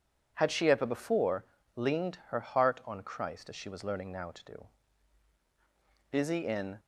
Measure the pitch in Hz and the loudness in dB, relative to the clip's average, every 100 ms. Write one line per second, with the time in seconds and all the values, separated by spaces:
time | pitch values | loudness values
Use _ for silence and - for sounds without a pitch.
0 | _ _ _ - 156 - 160 135 117 120 | _ _ _ 0 2 4 6 6 4 -2
1 | - 226 104 92 - _ _ - 123 156 | 0 2 4 0 -4 _ _ -2 0 2
2 | 180 175 - 120 - 135 127 120 - 98 | -2 -6 -6 -6 0 4 4 2 -8 -10
3 | - - 92 82 - - 104 92 101 98 | -10 -6 -6 -6 -12 -10 -10 -6 -4 -4
4 | 95 92 87 - - - - _ _ _ | -6 -8 -8 -12 -18 -18 -18 _ _ _
5 | _ _ _ _ _ _ _ _ _ _ | _ _ _ _ _ _ _ _ _ _
6 | _ 139 147 170 95 107 95 104 | _ 0 2 0 0 -2 -2 -6